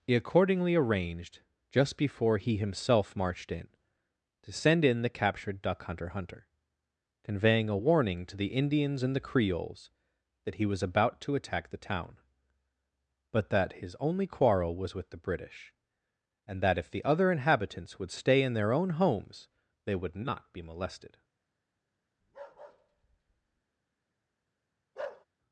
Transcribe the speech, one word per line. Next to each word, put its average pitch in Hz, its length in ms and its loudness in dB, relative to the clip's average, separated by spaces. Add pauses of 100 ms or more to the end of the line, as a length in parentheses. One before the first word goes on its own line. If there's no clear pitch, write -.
He 123 120 2
accordingly 180 600 2
arranged, 90 640 -2 (300)
just - 280 2
before 113 400 0
he 110 200 0
himself 104 580 2
marched 92 360 -4
in, 85 180 -8 (720)
to - 100 -18
send 160 320 4
in 120 200 4
the 120 60 0
captured 101 520 -2
duck 92 220 -4
hunter 87 260 -8
hunter, - 380 -10 (760)
conveying 110 460 4
a 104 80 0
warning 104 520 2
to 98 100 -16
the 101 160 -4
Indians 143 500 0
and 131 120 0
the 135 60 0
Creoles 87 680 -2 (540)
that 104 100 -8
he 104 120 0
was 98 160 -2
about 104 400 0
to 143 120 -4
attack - 360 -6
the 98 60 -10
town, 92 420 -8 (1120)
but 110 180 0
that 92 220 0
his - 240 -14
only 180 300 -2
quarrel 92 500 2
was 92 180 -6
with - 160 -10
the 85 60 -16
British, - 580 -8 (720)
and 98 160 -6
that 90 160 4
if - 120 -8
the 98 140 -6
other 175 260 2
inhabitants 127 680 -2
would 92 120 -8
stay 135 320 4
in 127 120 -2
their 107 180 2
own 180 180 0
homes 147 580 -2 (360)
they 104 100 -2
would 85 200 -6
not 110 380 -8
be 92 80 -14
molested. 82 580 -10 (4000)